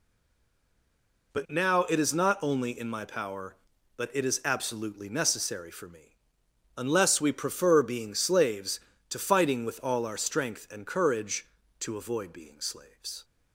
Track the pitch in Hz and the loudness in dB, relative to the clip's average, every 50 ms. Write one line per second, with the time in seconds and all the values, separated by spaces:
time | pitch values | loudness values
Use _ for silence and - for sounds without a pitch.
0 | _ _ _ _ _ _ _ _ _ _ _ _ _ _ _ _ _ _ _ _ | _ _ _ _ _ _ _ _ _ _ _ _ _ _ _ _ _ _ _ _
1 | _ _ _ _ _ _ _ 143 135 - 147 165 185 185 185 180 180 175 165 156 | _ _ _ _ _ _ _ -6 -4 -2 -2 0 2 4 4 4 4 4 2 2
2 | 151 131 139 165 185 196 196 196 165 147 139 131 123 120 120 120 120 117 113 110 | 2 2 2 4 4 4 4 2 0 0 0 0 0 -2 -4 -4 -6 -4 -4 -6
3 | 104 - - 117 104 98 98 98 95 92 - _ _ _ _ _ _ _ _ - | -6 -6 -6 -6 -6 -4 -6 -8 -10 -12 -14 _ _ _ _ _ _ _ _ -6
4 | 120 - - 139 131 131 123 - - 143 131 123 - - 117 107 110 107 101 101 | -6 -2 -2 0 0 0 -2 0 0 0 0 0 -2 -6 -6 -4 -6 -6 -6 -8
5 | 101 101 107 151 160 - - - - - 113 92 85 85 - - 104 87 85 80 | -10 -6 -2 0 2 2 2 0 -2 -4 -4 -6 -8 -12 -12 -14 -14 -14 -16 -20
6 | 73 _ _ _ _ _ _ _ _ _ _ _ _ _ _ 127 123 135 156 185 | -20 _ _ _ _ _ _ _ _ _ _ _ _ _ _ -4 -2 2 4 4
7 | 196 - - - 151 147 135 - - 135 - - 180 180 165 151 135 110 123 120 | 4 4 4 4 2 0 0 0 -4 -6 -2 2 6 8 8 8 6 4 -2 -6
8 | 113 104 101 - - - 180 185 156 120 107 101 95 95 - - - _ _ _ | -6 -6 -4 -2 0 2 4 4 4 4 2 -4 -6 -6 -8 -8 -8 _ _ _
9 | _ _ - - - - 196 190 175 143 131 120 117 113 - - - 131 127 120 | _ _ -8 -8 2 4 4 6 6 4 2 0 -2 -6 -6 -6 -4 -2 0 0
10 | 117 110 107 101 - - - 156 139 120 101 - - _ 104 104 101 - - 185 | -2 -4 -4 -4 -4 0 0 0 -2 -2 -6 -10 -14 _ -14 -14 -10 -4 0 2
11 | 180 147 120 110 104 101 - - - _ _ _ _ _ _ _ - 117 110 104 | 4 4 4 2 -2 -4 -6 -6 -6 _ _ _ _ _ _ _ -6 -6 -6 -6
12 | 95 113 120 113 98 87 82 87 78 76 73 73 - - - 78 71 - _ _ | -4 -4 -4 -4 -4 -8 -12 -18 -18 -20 -14 -8 -8 -8 -8 -10 -18 -20 _ _
13 | - - - - - _ _ _ _ _ | -12 -12 -12 -12 -16 _ _ _ _ _